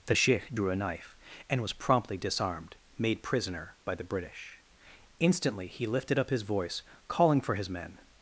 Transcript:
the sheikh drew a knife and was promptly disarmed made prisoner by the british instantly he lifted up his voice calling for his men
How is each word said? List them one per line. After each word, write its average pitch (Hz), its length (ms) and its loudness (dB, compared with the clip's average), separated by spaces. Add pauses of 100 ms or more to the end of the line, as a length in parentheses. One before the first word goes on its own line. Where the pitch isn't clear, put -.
the 113 100 4
sheikh 117 400 2
drew 101 180 2
a 92 60 2
knife 95 400 -4 (340)
and 131 100 2
was 107 120 -2
promptly 120 440 2
disarmed 87 600 -2 (220)
made 113 240 0
prisoner 92 600 -4
by 92 100 -2
the 90 100 -6
british - 560 -8 (600)
instantly 139 460 2
he 117 200 -4
lifted 131 320 0
up 131 120 0
his 123 120 0
voice 101 400 -2 (240)
calling 156 340 6
for - 140 -2
his 95 160 -4
men 87 300 -8 (220)